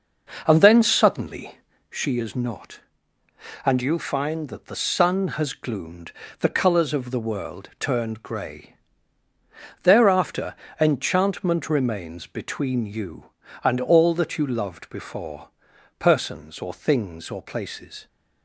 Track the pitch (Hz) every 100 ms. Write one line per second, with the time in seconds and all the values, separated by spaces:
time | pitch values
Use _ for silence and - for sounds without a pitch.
0 | _ _ - - - 160 202 233 220 -
1 | 202 - 98 - - - _ _ _ -
2 | 151 123 113 127 120 104 - - _ _
3 | _ _ _ _ - - 147 127 127 165
4 | - 139 147 160 147 - - 98 - -
5 | 175 190 190 - 147 - - 107 82 87
6 | 80 - - - 175 - 190 175 147 139
7 | 123 123 113 101 80 85 - _ - 123
8 | 113 110 - 110 85 76 - _ _ _
9 | _ _ _ _ _ - - - 180 220
10 | 214 185 170 - 87 - - - 156 131
11 | - 185 196 190 180 170 - 147 123 104
12 | 82 87 - 127 - - 135 127 107 107
13 | 95 82 - _ - - 135 127 127 165
14 | 170 165 156 - 143 117 101 87 - 101
15 | - 107 82 73 - _ _ _ _ _
16 | 175 139 - 76 78 - 90 - - 139
17 | 98 82 - 101 - 120 98 - - -
18 | - _ _ _